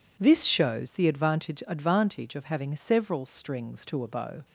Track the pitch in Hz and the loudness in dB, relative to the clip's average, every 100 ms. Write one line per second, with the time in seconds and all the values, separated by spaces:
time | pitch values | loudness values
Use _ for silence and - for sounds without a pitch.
0 | _ _ 208 311 - - 139 113 127 - | _ _ 6 6 4 2 2 0 -6 2
1 | 170 139 156 156 - 147 - 160 156 190 | 2 4 2 2 -2 -10 -8 -2 2 4
2 | 214 - 117 147 139 156 139 147 - 233 | 2 -2 -8 -10 -6 -6 -4 -8 2 2
3 | 208 156 131 - - 131 117 120 - 143 | 2 -4 -4 -10 -6 -6 -6 -10 -6 -6
4 | 113 120 113 87 - | -4 -6 -8 -10 -16